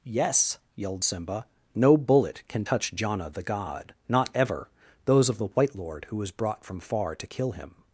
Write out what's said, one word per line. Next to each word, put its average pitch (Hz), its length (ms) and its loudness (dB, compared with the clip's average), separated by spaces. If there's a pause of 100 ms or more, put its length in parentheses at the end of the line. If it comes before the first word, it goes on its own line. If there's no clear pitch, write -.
"Yes," - 540 0 (180)
yelled 95 300 -6
Simba, 92 420 -6 (300)
"no 135 220 8
bullet 135 500 2
can 107 180 -4
touch - 300 -2
Jana 95 380 -4
the 92 120 -10
god, 95 520 -8 (140)
not 123 260 2
ever 98 340 -2 (360)
those 131 240 6
of 113 100 -2
the 107 80 -2
white 135 280 0
lord 80 340 -10
who 107 80 -6
was 101 140 -4
brought 107 340 -6
from 92 160 -12
far 95 340 -4
to - 120 -12
kill 131 280 -6
him." 73 240 -14 (160)